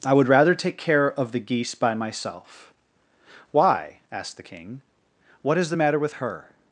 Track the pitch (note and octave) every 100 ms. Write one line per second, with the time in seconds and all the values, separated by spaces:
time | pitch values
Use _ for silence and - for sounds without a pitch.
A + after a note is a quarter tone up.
0 | C3 C#3 B2+ C3+ D#3 F3+ F#3 - - D3
1 | C#3+ C#3 B2 A#2+ G#2 A#2+ A#2+ - A#2+ A2
2 | A2 - G#2+ F2 - - - _ _ _
3 | _ _ _ - _ D3 F#3 G#2 D2+ -
4 | _ G#2+ F#2+ - - F2 F2 C3+ _ _
5 | _ _ _ _ C3 D#3+ E3 E3+ D3+ D3+
6 | D3 - B2 E2+ - _ _